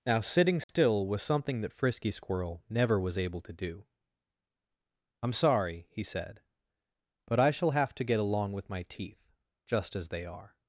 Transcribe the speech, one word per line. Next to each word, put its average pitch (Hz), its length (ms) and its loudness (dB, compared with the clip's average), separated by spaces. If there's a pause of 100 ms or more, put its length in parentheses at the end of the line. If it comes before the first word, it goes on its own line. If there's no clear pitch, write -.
Now, 113 160 2
sitting 175 400 2
still 110 460 2
was 101 160 0
something 139 400 -2
that 104 120 -6
Frisky - 360 -2
Squirrel 90 600 -6
never 113 300 2
was 92 200 -2
able 90 220 -4
to - 120 -16
do. 87 320 -8 (1400)
"I'm 120 120 -4
sorry," 95 580 2
he 110 120 -6
said, - 380 -8 (840)
"but 117 120 0
I 135 120 6
shall 156 220 0
have 139 240 2
to 120 140 -2
get 113 100 4
along 101 340 0
with 98 160 -8
my 92 120 -4
teeth - 440 -12 (400)
just - 280 -2
as 87 140 -4
they 87 160 -6
are." 87 320 -14 (140)